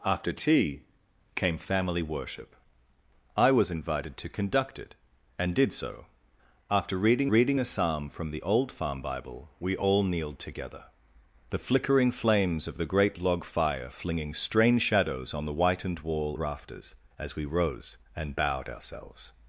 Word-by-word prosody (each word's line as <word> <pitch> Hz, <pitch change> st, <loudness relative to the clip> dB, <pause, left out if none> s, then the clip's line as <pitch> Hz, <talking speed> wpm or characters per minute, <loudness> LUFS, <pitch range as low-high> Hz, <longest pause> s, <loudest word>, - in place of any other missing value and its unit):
After -, -, 0 dB
tea 70 Hz, 0 st, +3 dB, 0.5 s
came 85 Hz, -3 st, +1 dB
family 90 Hz, -1 st, -1 dB
worship. 80 Hz, -2 st, -7 dB, 0.8 s
I 130 Hz, -, +7 dB
was 130 Hz, -, +5 dB
invited 80 Hz, -3 st, -4 dB
to -, -, -1 dB
conduct 130 Hz, +7 st, -1 dB
it, -, -, -14 dB, 0.4 s
and 90 Hz, 0 st, -1 dB
did -, -, +4 dB
so. -, -, -3 dB, 0.7 s
After 100 Hz, -1 st, +1 dB
reading 120 Hz, +8 st, +3 dB
reading 135 Hz, +2 st, +4 dB
a 130 Hz, -, +1 dB
psalm 75 Hz, -, 0 dB
from 80 Hz, +3 st, -7 dB
the 75 Hz, -, -7 dB
old 115 Hz, +8 st, +2 dB
farm 70 Hz, -2 st, -5 dB
Bible, 65 Hz, -2 st, -8 dB
we 95 Hz, +2 st, -1 dB
all 100 Hz, +1 st, +3 dB
kneeled 80 Hz, -6 st, -3 dB
together, -, -, -4 dB, 0.7 s
the -, -, -3 dB
flickering 135 Hz, 0 st, +3 dB
flames 100 Hz, -9 st, +2 dB
of -, -, -8 dB
the 85 Hz, -, -2 dB
great 100 Hz, +3 st, +2 dB
log 90 Hz, -2 st, 0 dB
fire 65 Hz, -2 st, -1 dB
flinging 75 Hz, 0 st, -5 dB
strange 115 Hz, +1 st, +5 dB
shadows 80 Hz, -, +2 dB
on 75 Hz, +1 st, -4 dB
the 75 Hz, -, -4 dB
whitened 90 Hz, +1 st, +1 dB
wall 75 Hz, -1 st, -3 dB
rafters 75 Hz, -2 st, -6 dB, 0.2 s
as -, -, -5 dB
we 75 Hz, -1 st, -4 dB
rose 85 Hz, +3 st, -2 dB, 0.2 s
and 75 Hz, -3 st, -6 dB
bowed 65 Hz, -2 st, 0 dB
ourselves. -, -, -7 dB
85 Hz, 155 wpm, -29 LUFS, 75-100 Hz, 0.8 s, I